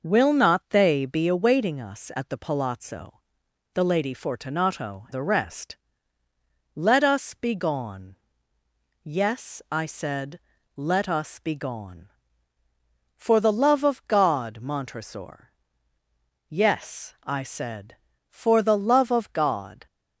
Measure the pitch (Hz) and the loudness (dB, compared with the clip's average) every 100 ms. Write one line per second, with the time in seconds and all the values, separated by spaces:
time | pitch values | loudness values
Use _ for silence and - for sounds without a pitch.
0 | 160 214 277 294 190 175 _ 202 190 143 | 4 4 6 6 4 4 _ 4 4 4
1 | 135 160 165 180 220 269 208 143 107 104 | 0 0 0 2 4 2 0 -4 -8 -12
2 | - 127 135 131 - 143 131 120 - 95 | -10 -10 -8 -10 -4 -2 -2 -4 -10 -12
3 | 92 _ _ _ _ _ _ - 180 170 | -14 _ _ _ _ _ _ -2 2 2
4 | 139 123 156 123 135 156 185 - 110 98 | -2 -6 -6 -6 -6 0 0 -2 -8 -10
5 | 113 131 151 202 98 - - - _ _ | -10 -6 0 0 -2 -12 -16 -20 _ _
6 | _ _ _ _ _ _ _ - 180 262 | _ _ _ _ _ _ _ -2 2 4
7 | 277 277 - - 240 202 175 143 117 95 | 4 0 -4 -6 -4 -2 -2 -2 -6 -10
8 | 95 95 _ _ _ _ _ _ _ _ | -16 -20 _ _ _ _ _ _ _ _
9 | 151 160 202 247 - - - 156 160 - | -8 -2 -2 -2 -10 -16 -6 -4 -4 -6
10 | 147 139 139 160 _ _ _ - 147 185 | -6 -4 -6 -14 _ _ _ -8 0 0
11 | 196 160 151 - 165 147 135 113 98 87 | 0 -4 -4 -8 -6 -6 -6 -8 -12 -16
12 | 92 _ _ _ _ _ _ _ _ _ | -20 _ _ _ _ _ _ _ _ _
13 | _ _ - 220 220 214 285 294 285 262 | _ _ 4 4 4 4 4 4 2 0
14 | - 208 185 143 113 110 127 147 131 117 | 0 4 4 4 -4 -8 -6 -4 -6 -10
15 | - 107 87 - _ _ _ _ _ _ | -10 -12 -12 -16 _ _ _ _ _ _
16 | _ _ _ _ _ 156 214 165 - - | _ _ _ _ _ 0 2 2 -6 -16
17 | - _ - 139 135 - 123 107 101 - | -16 _ -6 -6 -6 -8 -8 -8 -14 -20
18 | _ _ _ - 226 226 214 208 202 254 | _ _ _ -4 4 4 4 2 4 4
19 | 254 240 214 - 151 107 98 104 - _ | 4 0 -2 0 0 0 -6 -18 -20 _
20 | _ _ | _ _